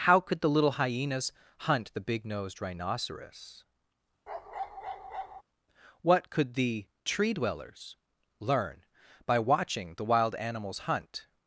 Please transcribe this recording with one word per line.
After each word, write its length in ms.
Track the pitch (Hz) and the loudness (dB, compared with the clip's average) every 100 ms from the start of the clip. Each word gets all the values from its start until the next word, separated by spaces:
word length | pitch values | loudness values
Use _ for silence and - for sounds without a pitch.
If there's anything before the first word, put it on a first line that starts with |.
| - | 8
How 120 | 185 | 6
could 220 | - 170 | 6 2
the 80 | 160 | 4
little 300 | 147 147 135 | 6 4 4
hyenas 520 | 131 120 143 135 - _ _ _ - | 0 0 -2 -2 -4 _ _ _ 2
hunt 240 | 139 104 | 2 0
the 80 | - | -6
big 240 | 98 113 | -2 -4
nosed 340 | 107 104 98 - | -2 -4 -6 -6
rhinoceros? 1040 | 95 87 90 95 - 92 - - - - _ _ _ _ _ _ - - - - 784 - 762 762 762 762 762 - _ _ _ _ - _ | -8 -4 -2 -2 -4 -8 -12 -16 -20 -20 _ _ _ _ _ _ -12 -12 -10 -8 -8 -8 -10 -10 -10 -10 -10 -14 _ _ _ _ -20 _
What 300 | 160 180 - | 2 2 2
could 240 | - 131 123 | -2 -2 0
the 320 | 123 113 95 _ - | 0 -2 -8 _ -6
Tree 260 | - 214 | 0 0
dwellers 640 | 196 110 78 60 - - - _ _ _ _ | 0 -2 -2 -10 -16 -20 -20 _ _ _ _
learn 440 | 107 135 90 - _ _ - - - | 0 0 0 -8 _ _ -20 -12 0
by 100 | 120 | 2
watching 560 | 110 151 185 117 87 | 4 2 2 -4 -6
the 120 | 95 110 | -6 2
wild 280 | 117 113 | 4 4
animals 560 | - 113 113 101 92 - | 0 -6 -6 -8 -8 -4
hunt? 380 | 131 - - - _ | -4 -4 -16 -16 _